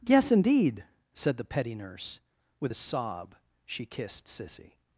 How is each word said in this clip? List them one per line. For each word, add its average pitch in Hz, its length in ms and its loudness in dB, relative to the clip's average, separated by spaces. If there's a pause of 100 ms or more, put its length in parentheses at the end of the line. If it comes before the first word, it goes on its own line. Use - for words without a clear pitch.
"Yes, 262 280 6
indeed!" 196 540 4 (280)
said 135 240 -2
the 120 80 -8
petty 120 300 -4
nurse, 95 440 -12 (400)
with 139 140 -4
a - 40 -6
sob; 95 600 -6 (300)
she - 200 -10
kissed - 400 -10
Sissy. - 540 -12 (180)